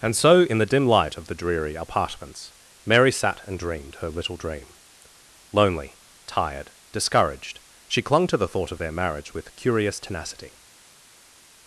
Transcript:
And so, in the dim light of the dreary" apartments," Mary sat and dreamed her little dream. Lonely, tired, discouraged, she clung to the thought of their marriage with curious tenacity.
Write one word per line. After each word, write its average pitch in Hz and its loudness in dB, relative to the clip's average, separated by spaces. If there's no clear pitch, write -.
And 113 -2
so, 175 6
in 110 0
the 107 4
dim 135 2
light 95 4
of 82 -14
the 87 -10
dreary" 80 -2
apartments," - -6
Mary 120 6
sat - -2
and 95 -8
dreamed 82 -8
her 87 -8
little 85 -8
dream. 78 -10
Lonely, 92 2
tired, 73 -6
discouraged, 92 0
she - -2
clung 165 2
to 156 0
the 98 0
thought 90 -4
of 80 -12
their 80 -6
marriage 80 -6
with - -12
curious 110 -2
tenacity. - -14